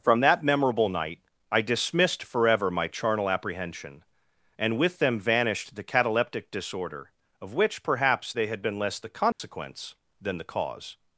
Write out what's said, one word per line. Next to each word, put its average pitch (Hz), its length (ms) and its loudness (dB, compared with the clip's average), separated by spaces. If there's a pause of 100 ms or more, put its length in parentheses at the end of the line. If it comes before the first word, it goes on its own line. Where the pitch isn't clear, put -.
From 117 200 6
that 160 220 6
memorable 135 460 4
night, 82 300 -4 (320)
I 113 100 4
dismissed 123 600 0
forever 113 480 2
my 85 160 0
charnel 107 420 -2
apprehension, 85 760 -6 (540)
and 113 220 0
with 175 180 0
them 123 220 2
vanished 113 560 0
the 101 80 -10
cataleptic 117 680 0
disorder, 87 640 -8 (280)
of 98 140 -12
which, 208 300 0
perhaps, 131 500 0
they 113 160 -2
had 107 140 -8
been 104 180 -2
less 101 220 -4
the - 80 -14
consequence - 880 -6 (260)
than 95 160 -4
the 82 80 -8
cause. 69 500 -8 (240)